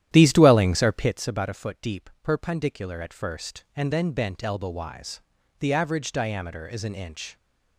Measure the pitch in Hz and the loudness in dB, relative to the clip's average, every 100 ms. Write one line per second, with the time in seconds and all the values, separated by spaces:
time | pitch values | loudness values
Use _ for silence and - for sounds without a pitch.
0 | _ 160 151 170 151 113 92 87 113 - | _ 8 8 10 8 8 4 2 0 0
1 | 123 - - 104 98 98 110 - 117 95 | -4 -4 -8 -6 -6 -8 -12 -10 -10 -10
2 | - _ - 151 - 170 139 - 95 85 | -14 _ -6 -6 -6 -6 -6 -6 -10 -10
3 | 82 - 95 80 - - _ - 143 151 | -12 -8 -8 -8 -14 -16 _ -6 -4 -2
4 | 175 127 104 92 107 101 95 85 82 64 | -4 -4 -6 -6 -6 -6 -6 -8 -12 -14
5 | - - _ _ _ _ 143 143 160 160 | -16 -18 _ _ _ _ -2 -2 -2 -6
6 | 127 139 110 101 85 80 80 113 107 98 | -6 -6 -4 -6 -8 -12 -12 -10 -8 -10
7 | 87 78 - - _ _ _ | -12 -14 -16 -18 _ _ _